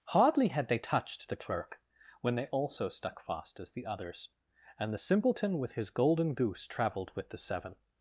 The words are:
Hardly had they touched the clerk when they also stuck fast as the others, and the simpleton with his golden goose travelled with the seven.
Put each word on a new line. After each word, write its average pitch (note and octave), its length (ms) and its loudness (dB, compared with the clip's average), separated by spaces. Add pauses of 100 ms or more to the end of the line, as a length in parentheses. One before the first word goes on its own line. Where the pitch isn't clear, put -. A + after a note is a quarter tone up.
Hardly B3 440 6
had C3+ 180 -2
they A#2 120 2
touched - 520 -2
the G#2 80 -4
clerk - 440 -6 (400)
when B2 160 0
they B2+ 100 -2
also C3+ 420 -2
stuck - 320 -6
fast - 380 -6
as F#2 140 -12
the B2 120 -10
others, F#2 440 -6 (500)
and A2 140 -2
the G#2 60 -2
simpleton G3+ 640 2
with B2+ 140 -4
his A2 180 -4
golden D#3+ 440 2
goose A2 320 -2
travelled G2+ 500 -4
with - 140 -8
the G#2+ 80 -8
seven. F#2 380 -6 (240)